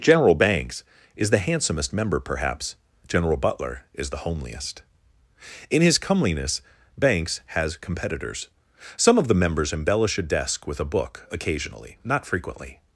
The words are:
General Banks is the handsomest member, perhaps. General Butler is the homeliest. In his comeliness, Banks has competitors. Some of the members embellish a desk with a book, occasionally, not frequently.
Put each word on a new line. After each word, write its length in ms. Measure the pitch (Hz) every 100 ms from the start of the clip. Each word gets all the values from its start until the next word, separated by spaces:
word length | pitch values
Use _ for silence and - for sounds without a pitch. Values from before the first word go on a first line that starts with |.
General 320 | - 160 120
Banks 500 | 78 101 87 60 - _ _ _
is 140 | - 104
the 80 | 107
handsomest 560 | 98 165 - 78 -
member, 260 | 101 107 73
perhaps. 560 | - 65 73 - - - _ _ -
General 300 | 90 82 73
Butler 480 | 104 - 67 60 _
is 160 | - 67
the 80 | -
homeliest. 640 | 85 82 60 69 - - _ _ _ _ _ _ - - -
In 140 | 151
his 160 | 170 -
comeliness, 640 | - 196 117 76 67 - _ _ _ -
Banks 440 | 143 90 80 - -
has 300 | 85 80 -
competitors. 720 | - 85 - - 55 52 - _ _ _ - -
Some 220 | - 240
of 80 | 135
the 80 |
members 360 | 95 87 78 78
embellish 460 | 78 76 107 110 -
a 60 |
desk 420 | 80 80 67 -
with 140 | - 71
a 60 |
book, 420 | 76 95 60 - -
occasionally, 680 | - - 76 - 55 57 -
not 220 | 113 139
frequently. 560 | - 92 - - 67 - _